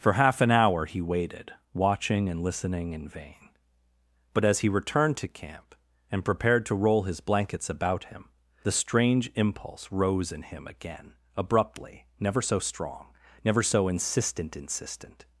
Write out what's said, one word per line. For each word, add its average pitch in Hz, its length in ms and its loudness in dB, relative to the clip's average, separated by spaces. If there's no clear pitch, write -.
For 104 120 4
half 135 280 4
an 120 80 6
hour 104 360 4
he 90 140 -6
waited, 87 520 -4
watching 101 520 0
and 85 140 -4
listening 87 520 -4
in 76 140 -10
vain. 76 440 -18
But 107 100 2
as 104 180 4
he 110 80 4
returned 143 480 2
to - 100 -6
camp, - 480 -16
and 95 140 -2
prepared 113 400 2
to 110 100 -2
roll 107 280 2
his 92 160 -4
blankets 101 500 -2
about 87 360 -4
him, - 240 -18
the 104 80 2
strange 120 640 2
impulse - 560 -2
rose 95 400 0
in 80 100 -10
him 73 240 -14
again - 520 -14
abruptly, - 720 0
never 101 220 0
so 110 160 0
strong, - 560 -6
never 104 180 4
so 98 260 2
insistent 90 720 -2
insistent. - 680 -12